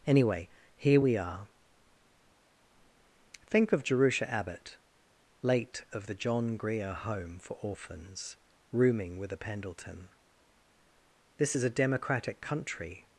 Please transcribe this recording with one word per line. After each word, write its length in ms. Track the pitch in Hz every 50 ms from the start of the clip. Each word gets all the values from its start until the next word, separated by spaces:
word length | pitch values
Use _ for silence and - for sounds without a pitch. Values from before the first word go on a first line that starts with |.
| -
Anyway, 420 | - 139 139 127 110 95 85 87 - - - - _ _
here 240 | _ - 139 143 143
we 180 | 135 131 117
are. 320 | 101 90 87 90 92 101 - _ _ _ _ _ _ _ _ _ _ _ _ _ _ _ _ _ _ _ _ _ _ _ _ _ _ _ _ _ _ _ _ _ _ _ _ - - _
Think 260 | _ - 220 226 214
of 100 | 196 151
Jerusha 480 | - - 135 123 135 131 120 - - 127
Abbott, 480 | 123 107 95 90 85 - _ - - _ _ _ _ _ _ _ _ _ _ _ _ _
late 420 | - 123 127 123 113 - - - - _
of 160 | - 107 98
the 80 | 107 104
John 440 | - - 120 117 120 117 117 113
Grier 340 | 104 107 107 110 110 98 95
Home 480 | 92 85 - 110 107 98 87 85 87 92
for 180 | - - - -
Orphans, 760 | - 104 95 - - - 90 82 82 98 98 - - - - _ _ _ _ _ _ _
rooming 460 | - 117 127 127 117 110 95 87 90
with 140 | 92 98 95
a 60 | 98
Pendleton. 720 | - - 110 104 104 98 95 85 - - 95 90 85 90 90 _ _ _ _ _ _ _ _ _ _ _ _ _ _ _ _ _ _ _ _ _ _ _ _ _
This 180 | - 151 -
is 100 | - 135
a 60 | 120 123
democratic 720 | 117 - 131 131 135 127 - - 139 117 - - - _
country. 680 | - - 151 151 135 - - - 85 82 87 - - _ _